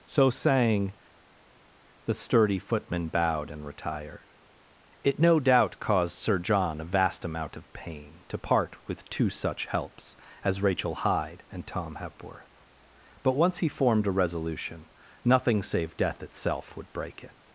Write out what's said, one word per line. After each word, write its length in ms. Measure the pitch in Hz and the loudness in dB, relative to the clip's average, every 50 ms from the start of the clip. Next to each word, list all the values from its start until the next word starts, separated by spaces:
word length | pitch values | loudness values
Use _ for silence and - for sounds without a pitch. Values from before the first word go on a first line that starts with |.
| _ | _
So 240 | - - - 135 131 | -2 2 4 4 4
saying, 640 | 120 - - 156 135 131 120 113 110 101 98 92 - _ _ - _ - _ _ _ - - _ _ _ _ - - - _ - _ - - | 2 2 2 2 4 4 4 4 4 2 0 -2 -6 _ _ -20 _ -20 _ _ _ -20 -20 _ _ _ _ -20 -20 -20 _ -20 _ -10 -4
the 100 | - 107 | -4 -4
sturdy 440 | - - - - 117 110 101 98 92 | -4 0 2 4 6 6 6 2 -2
footman 500 | - - 113 107 - - 95 85 85 82 | 0 -2 -4 -4 -2 -4 -4 -4 -4 -2
bowed 420 | - 85 85 82 80 78 76 73 | 0 0 0 0 0 -2 -6 -8
and 140 | 76 76 73 | -10 -10 -10
retired. 640 | 73 71 - - 78 78 78 76 76 73 - - _ _ _ _ _ _ _ _ _ _ _ _ _ _ _ | -12 -12 -8 -8 -8 -6 -6 -10 -12 -14 -16 -20 _ _ _ _ _ _ _ _ _ _ _ _ _ _ _
It 160 | - 139 - - | -2 -2 2 4
no 220 | 156 170 170 156 | 4 6 6 6
doubt 380 | 127 131 127 123 110 92 - - | 6 6 6 6 4 2 -2 -6
caused 380 | - - 104 92 87 85 - | -2 0 2 2 2 0 -4
Sir 220 | - - - 101 90 | -4 0 0 0 0
John 420 | 90 - 107 98 92 82 78 76 | 2 2 2 2 2 0 -2 -6
a 120 | 80 87 | -6 -2
vast 320 | 98 95 95 90 - - - | 2 2 2 2 0 -4 -6
amount 320 | 85 80 82 80 80 - | -6 -4 -4 -6 -6 -8
of 160 | - - - | -14 -16 -16
pain 520 | _ - - 87 80 73 73 76 80 85 - - | _ -14 -12 -12 -12 -12 -14 -16 -20 -20 -12 -8
to 100 | - | -8
part 400 | 101 - - 131 110 90 - - - - | -8 0 2 2 2 2 -2 -8 -16 -8
with 220 | - 92 - - - | -8 -8 -8 -8 -10
two 200 | - - 123 98 | -2 0 0 0
such 360 | - - - 90 76 - - | 0 -2 -4 -4 -4 -4 -8
helps 480 | - - 90 69 - _ - - - - - - - - - - | -4 -4 -4 -4 -6 _ -14 -14 -14 -14 -18 -20 -20 -20 -4 -2
as 180 | 98 95 95 | -2 0 2
Rachel 340 | 98 98 92 - - 85 80 | 2 2 0 0 -4 -4 -4
Hyde 480 | - - 104 95 82 76 78 85 - - _ | -2 0 0 0 0 -2 -4 -10 -16 -18 _
and 140 | - 90 82 | -12 -12 -10
Tom 300 | - - 95 85 80 78 | -6 -6 -6 -6 -6 -8
Hepworth; 680 | - 90 82 - - - 85 80 - - - _ _ - _ _ _ - _ _ - - - - - | -10 -10 -12 -12 -14 -16 -16 -16 -16 -20 -20 _ _ -20 _ _ _ -20 _ _ -20 -20 -20 -20 -2
but 160 | - 135 127 | 0 0 4
once 220 | 135 143 185 180 - | 4 2 2 2 0
he 100 | 180 147 | -2 -2
formed 380 | - - 139 123 113 107 101 | 0 2 2 4 4 4 2
a 40 | 104 | 2
resolution, 760 | 92 95 92 87 85 82 80 82 80 - - - 87 80 78 - _ - - - - - - | 2 2 2 2 0 -4 -4 -4 -4 -6 -8 -10 -12 -14 -18 -20 _ -20 -20 -20 -20 -4 2
nothing 380 | 117 127 127 - 127 113 104 | 2 2 2 2 2 0 0
save 340 | 92 - - 92 82 80 - | 0 0 0 -2 -2 -2 -2
death 280 | - 98 85 82 - - | -2 -2 -2 -2 -6 -14
itself 520 | - - - - 87 76 69 - - - | -12 -10 -4 -2 -2 -2 -2 -6 -12 -14
would 160 | - - - _ | -14 -14 -10 _
break 300 | - 78 80 - - - | -8 -8 -8 -10 -16 -18
it. 120 | - - _ _ _ | -18 -20 _ _ _